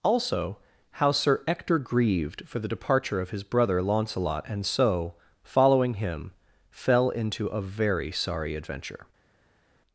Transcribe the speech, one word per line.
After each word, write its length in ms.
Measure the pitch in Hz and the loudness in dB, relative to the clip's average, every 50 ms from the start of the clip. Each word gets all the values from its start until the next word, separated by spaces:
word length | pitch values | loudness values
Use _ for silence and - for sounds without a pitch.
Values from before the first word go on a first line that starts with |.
| - | 2
Also 540 | 180 233 247 - - - 92 82 87 101 - _ _ _ _ _ _ | 2 2 2 0 -2 -2 -2 -2 -4 -6 -10 _ _ _ _ _ _
How 200 | - - 147 143 | -4 2 2 2
Sir 340 | 139 - - 147 135 - - | 2 2 2 2 2 2 2
Ector 340 | - 175 - - - 175 151 | -4 -4 -4 0 0 0 0
Grieved 680 | 131 - 123 123 120 110 95 87 76 76 - - - | 0 0 2 2 4 4 4 2 0 -2 -6 -12 -16
for 120 | - - 117 | -8 -8 -6
the 80 | 104 | -4
Departure 520 | 98 113 - - - 135 127 - - 107 92 | -4 -6 -6 0 0 0 2 2 0 -4 -4
of 120 | 92 - | -2 -4
His 120 | - 98 101 | -6 -8 -6
Brother 380 | _ - 120 120 98 92 90 | _ 2 2 4 4 2 2
Launcelot 640 | 92 98 104 110 107 107 - 98 90 78 78 76 - | 2 2 2 0 0 -2 -2 -2 -2 -2 -2 -4 -6
and 200 | - 107 101 95 | -6 -6 -4 -4
So, 480 | - - - 131 110 92 87 82 85 - _ _ _ _ _ | -4 0 2 2 2 2 0 -2 -6 -8 _ _ _ _ _
Following 520 | _ - - 135 135 135 135 131 127 123 117 | _ -2 2 4 6 6 6 4 2 0 -2
Him, 380 | 98 107 90 82 76 - 92 _ _ _ _ _ _ _ _ | -2 -4 -4 -4 -6 -8 -12 _ _ _ _ _ _ _ _
Fell 400 | _ - - - 123 123 127 123 | _ -6 2 2 4 4 4 2
into 380 | - 117 110 107 - - 104 | 0 -2 -4 -4 -2 -4 -6
a 160 | - - 107 | -4 -4 -4
Very 480 | 98 95 98 107 110 104 95 82 69 76 | -6 -6 -2 0 0 0 2 0 -2 -4
Sorry 440 | - - - - 82 82 78 78 78 | -6 -6 -6 -4 -4 -4 -4 -4 -4
Adventure. 520 | 76 73 - 76 67 - - - - - _ _ _ _ _ _ _ _ _ _ _ _ _ _ _ _ _ | -6 -6 -8 -10 -10 -10 -12 -14 -14 -18 _ _ _ _ _ _ _ _ _ _ _ _ _ _ _ _ _